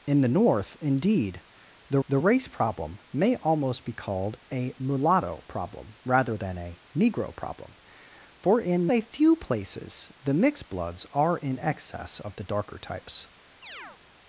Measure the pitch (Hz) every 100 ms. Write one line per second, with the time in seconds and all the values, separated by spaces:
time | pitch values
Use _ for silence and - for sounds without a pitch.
0 | - 143 127 151 233 113 - - 151 135
1 | 180 214 101 90 - - - - - 139
2 | - 139 175 254 - - 110 - 80 95
3 | - 131 208 - 151 156 135 120 - -
4 | - 95 98 110 - 127 127 - 131 139
5 | 151 185 87 78 - 107 90 - 64 -
6 | 127 127 123 107 95 90 87 87 - 147
7 | 226 - 104 - - - - - - -
8 | - - - - 175 233 180 175 175 233
9 | 220 - 311 330 - - - - - -
10 | - - 139 143 269 294 - 95 85 87
11 | - 143 160 175 139 127 - - - -
12 | - - 104 - 95 104 - 90 - 92
13 | - - - - - - - - 855 -
14 | - -